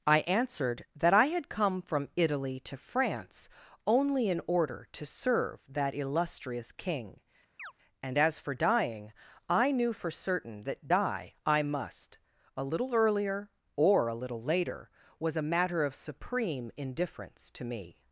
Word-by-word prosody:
I 155 0 +8
answered 180 - 0
that 170 +4 +4
I 215 +6 +9
had 340 -1 -2
come 195 -4 0
from 145 -6 -2
Italy 140 -6 0
to 135 - -4
France 255 - -1 0.4
only 260 0 +3
in 175 -2 0
order 170 -8 0
to 150 - -3
serve 250 - +1
that 140 0 -1
illustrious 140 -5 -1
King; 140 - -6 0.8
and 130 +1 -4
as 155 +1 +6
for 140 - -4
dying, 120 - +1 0.3
I 255 +4 +4
knew 240 -3 +1
for 180 -6 -5
certain 150 - -2
that - - -7
die - - +1
I 150 0 +4
must; 145 -1 -3 0.4
a 135 - -2
little 240 - -2
earlier 205 -2 +2 0.3
or 165 -5 +5
a 115 - -3
little 120 -1 -6
later 170 +7 -1 0.3
was 160 0 0
a 155 +1 -1
matter 175 -3 +2
of 140 - -4
supreme 150 - -2
indifference 145 +5 -4
to - - -8
me. 95 - -9
155 Hz, 150 wpm, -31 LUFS, 135-200 Hz, 0.8 s, I